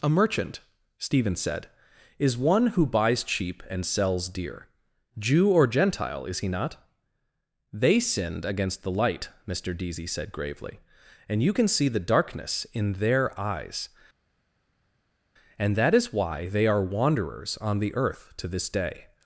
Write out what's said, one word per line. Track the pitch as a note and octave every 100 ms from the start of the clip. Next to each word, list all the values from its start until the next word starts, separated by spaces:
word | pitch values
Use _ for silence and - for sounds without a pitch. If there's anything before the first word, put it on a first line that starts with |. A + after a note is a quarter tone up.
A | D3
merchant, | D#3+ A3 - D#2 - _ _ _ _
Stephen | - C#3 G#2
said, | F2 E2+ E2 - _ _ - - _
is | C#3 A#2+
one | C3+ G3+ A#3+
who | F#3
buys | C#3+ G#2+ A2 B2
cheap | - - F2 - -
and | F#2
sells | F2+ - F#2+ F#2 F2+
dear, | F#2 E2 - - _ _ _ _ -
jew | G#2 D3+ G3+
or | F3+ B2+
gentile, | B2 F#3+ - B1+ C#2
is | C2 -
he | G2
not? | F2+ C3+ - _ _ _ _ _ _ _ _ _
They | G#2+ B2+ A3+
sinned | - - E2+ E2+
against | F2+ G2 F#2+ -
the | F#2+
light, | F#2+ A#2 E2 - -
Mister | - F#2 F#2
Deasy | F2 F2+ D#2+ E2
said | - D#2
gravely. | - D2 C#2+ - - _ _ - - -
And | G#2+
you | D3
can | G#3 G#3+
see | - C#3
the | A2+
darkness | F2 A#2 - F2 - - -
in | A#2+ G#2
their | F#2+ G#2+ C3 C3 -
eyes. | G#2 E2+ G1+ - - _ _ _ _ _ _ _ _ _ _ _ _ _ _ _ _ -
And | G#2 G2+
that | B2+
is | A#3 A#3
why | G#2+ E2+ D2+ F2+
they | G#2 A2
are | G#2
wanderers | F#2+ G2 C#3 D3 D#2 A1+ - -
on | A2 G2+
the | G#2
earth | A#2+ C3 - - -
to | F#2
this | F2+ -
day. | G2+ F2 - - _